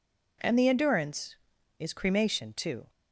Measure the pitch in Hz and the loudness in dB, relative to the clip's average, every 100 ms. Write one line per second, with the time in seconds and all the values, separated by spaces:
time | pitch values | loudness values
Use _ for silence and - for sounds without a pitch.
0 | _ _ _ _ - 240 254 254 294 202 | _ _ _ _ 2 4 4 4 2 2
1 | 147 143 - - _ _ _ _ 160 - | -2 -8 -14 -18 _ _ _ _ -10 -4
2 | 190 196 214 - 110 - - 113 - _ | 0 2 2 -2 -6 -8 -6 -6 -10 _
3 | _ | _